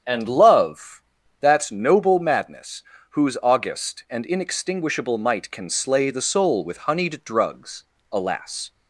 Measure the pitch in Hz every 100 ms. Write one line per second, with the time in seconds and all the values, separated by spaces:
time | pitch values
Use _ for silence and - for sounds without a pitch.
0 | - 123 110 131 220 147 82 78 - -
1 | _ _ _ _ 143 147 - 101 123 196
2 | 190 185 165 123 - 65 - - _ -
3 | _ - 143 120 123 127 92 76 - -
4 | _ 120 120 185 180 - - 185 160 -
5 | 123 113 113 107 - - 87 - - 135
6 | 135 127 - 196 190 107 85 85 - 165
7 | 175 151 - 113 90 65 - - _ _
8 | _ 104 92 87 - - - _